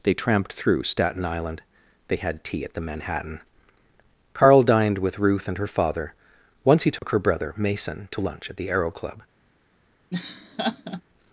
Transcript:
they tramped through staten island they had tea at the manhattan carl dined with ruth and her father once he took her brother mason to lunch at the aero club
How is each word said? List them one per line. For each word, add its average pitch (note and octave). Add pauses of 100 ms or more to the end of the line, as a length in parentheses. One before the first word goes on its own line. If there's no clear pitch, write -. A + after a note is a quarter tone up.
they G2
tramped G2+
through D#2+
staten F2+
island E2 (460)
they -
had E2
tea D2+
at -
the F2
manhattan D#2 (920)
carl C3+
dined A2
with F#2
ruth G2+
and F2+
her G2+
father D#2+ (500)
once D3+
he D3+
took -
her G#2+
brother D#2+
mason G2+
to -
lunch F#2
at -
the F#2+
aero F2+
club - (2000)